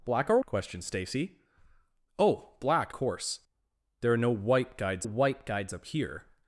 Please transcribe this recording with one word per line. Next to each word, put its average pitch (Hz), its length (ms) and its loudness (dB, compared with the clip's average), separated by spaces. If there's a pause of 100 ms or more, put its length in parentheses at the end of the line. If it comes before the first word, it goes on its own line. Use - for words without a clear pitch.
"Black 123 280 0
or?" 233 140 6
questioned 92 380 -4
Stacy. 127 580 -4 (720)
"Oh, - 440 2
black, 147 340 0
course. - 560 -4 (520)
There 120 120 4
are 117 120 4
no 120 60 4
white 120 480 0
guides 95 280 -2
white 131 460 0
guides 101 260 -4
up 90 120 -12
here. 82 500 -6 (140)